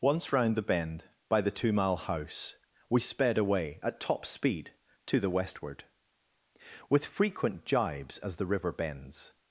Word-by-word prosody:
Once 145 +4 +2
round 120 -4 +4
the 110 - 0
bend 80 -4 -1 0.2
by 110 - +5
the 100 0 0
Two 110 +3 +1
mile 95 -3 +3
House 80 -2 -2 0.3
we 125 - +5
sped 120 0 +3
away 100 -8 +1
at - - -3
top - - -1
speed - - 0 0.3
to - - +3
the 95 - 0
westward, 95 +1 -3 1.1
with 145 +1 +5
frequent 205 0 -1
jibes 70 -2 0
as 95 -5 -5
the 100 - -2
river 95 -2 0
bends. 70 -5 -4
100 Hz, 160 wpm, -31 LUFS, 85-115 Hz, 1.1 s, by